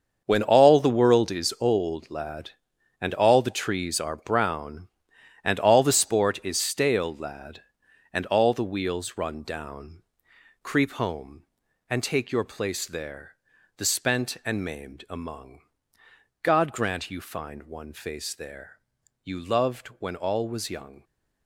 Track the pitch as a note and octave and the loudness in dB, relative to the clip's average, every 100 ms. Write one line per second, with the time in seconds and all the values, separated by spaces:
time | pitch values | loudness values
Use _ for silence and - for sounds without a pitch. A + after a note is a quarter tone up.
0 | _ _ - G#2 G#2 A#2+ C#3+ D3+ C3+ A#2 | _ _ 0 2 6 8 10 8 6 6
1 | B2 A#2+ A2 F#2 E2 - A#2+ G#2+ F2 D#2+ | 8 6 4 -2 -4 -2 2 2 0 -4
2 | - D#2+ D2+ D#2 D#2+ _ _ _ _ _ | -8 -8 -8 -10 -14 _ _ _ _ _
3 | F#2+ F2+ G#2+ B2+ A#2+ - - F#2+ F2 - | -6 2 6 6 4 -6 -4 -4 -4 -4
4 | D#2 D#2 - A2+ G2+ D#2+ D2 D#2 F#2 _ | -6 -8 -2 0 0 -4 -8 -14 -18 _
5 | _ _ - _ - G2 G#2 A#2+ C#3 - | _ _ -20 _ -4 2 6 6 6 2
6 | - G#2+ G2+ - F#2+ E2+ - - C#3 A2 | 2 2 2 0 -6 -4 -4 -2 0 0
7 | E2+ D2 D2+ C#2 C#2+ - _ _ _ _ | -2 -6 -12 -12 -16 -20 _ _ _ _
8 | _ F#2 E2+ G#2 A#2 A#2+ G#2 G2 F#2 F2 | _ -6 0 2 4 2 -4 -2 -2 -2
9 | F2 - E2 D#2 D2+ D#2+ D2 C#2 D2 E2 | -6 -6 -6 -6 -10 -10 -10 -14 -16 -20
10 | _ _ _ _ _ _ - D3 C#3 - | _ _ _ _ _ _ -4 0 0 -2
11 | G#2+ D#2 C2+ D2 _ _ _ _ _ B2 | -6 -6 -14 -20 _ _ _ _ _ -6
12 | - C#3+ B2 B2 G#2 - G2+ F2 - E2+ | -2 -2 0 -4 -4 -4 -6 -4 -8 -10
13 | D2+ C#2 D#2 _ _ _ _ _ G#2 - | -10 -14 -20 _ _ _ _ _ -4 -2
14 | B2+ B2 B2 - A2+ A2 F2+ D2 C#2 C2+ | 0 -2 -4 -8 -6 -4 -4 -8 -14 -18
15 | - E2+ E2 C#2+ C2 C2+ _ _ _ _ | -14 -12 -10 -14 -18 -20 _ _ _ _
16 | _ _ _ _ - D#3 D#3+ - G#2+ F2+ | _ _ _ _ 2 2 2 -2 -4 -4
17 | - F2 - - D2+ D2 D2+ D#2 D#2 D2+ | -8 -12 -10 -12 -12 -14 -14 -14 -14 -12
18 | F2 D2 - - C#2+ C#2 C2+ - _ _ | -12 -10 -12 -12 -14 -16 -20 -20 _ _
19 | _ _ - F#2 F2 A2+ B2+ B2 - - | _ _ -12 -10 -2 0 0 -4 -18 -12
20 | F#2+ F2 F#2 G#2+ A#2 A#2 - E2+ C#2 C#2 | -10 -6 -4 -2 -4 -8 -8 -10 -12 -20
21 | _ _ _ _ | _ _ _ _